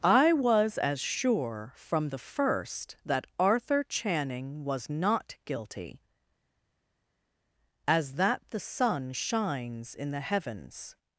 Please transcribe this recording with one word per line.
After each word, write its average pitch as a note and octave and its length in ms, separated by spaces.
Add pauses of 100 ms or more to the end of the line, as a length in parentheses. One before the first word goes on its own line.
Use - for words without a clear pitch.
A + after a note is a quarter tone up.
I C4 300
was A3+ 460
as C#3+ 200
sure B2 760
from D#3 340
the C3+ 80
first - 800 (100)
that C3+ 220 (100)
Arthur A#3+ 460
Channing C#3+ 800
was C#3 260
not F3+ 460 (100)
guilty, G#2+ 560 (1900)
as D3 260
that F#3+ 340
the G#3+ 120
sun C#3+ 520
shines B2+ 840
in C#3+ 160
the C#3+ 100
heavens." A2+ 760 (220)